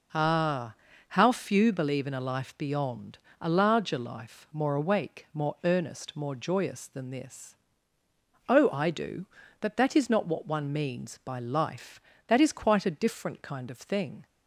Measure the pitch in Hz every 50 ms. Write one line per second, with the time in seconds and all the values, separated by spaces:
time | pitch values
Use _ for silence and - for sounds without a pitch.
0 | _ _ - 160 156 160 165 160 160 156 143 127 120 110 - _ _ _ - -
1 | _ _ - 185 208 247 240 - - - 202 196 220 233 202 175 156 143 143 143
2 | 127 143 139 131 127 131 131 131 127 - - - 160 139 143 143 143 131 120 110
3 | - - - - _ _ - _ - 170 165 185 202 214 226 233 185 - 165 127
4 | 120 120 127 - 117 117 - - - _ 151 151 151 147 143 143 151 175 208 196
5 | 135 - _ - - _ - 151 147 147 - _ - 175 180 180 170 - 135 -
6 | - - - 151 143 143 139 123 - - 175 196 180 135 - - - - _ 139
7 | 131 127 135 127 131 131 - - - - _ _ _ _ _ _ _ _ _ _
8 | _ _ _ _ _ _ _ _ _ - 233 285 196 - - 139 147 175 165 -
9 | 73 - 107 - 190 _ _ - - - _ _ - 214 _ - 254 277 - 320
10 | 247 - 226 208 - 175 156 - - - 156 151 147 143 143 147 151 131 123 127
11 | 135 139 - - _ 135 127 123 120 117 131 156 156 - - 120 - - - -
12 | _ _ _ _ _ - 226 247 311 285 - - - 220 214 202 - 196 156 _
13 | - - - - - 170 143 - - - 143 131 127 117 123 - - _ 196 202
14 | 180 120 104 - 147 _ _ _ _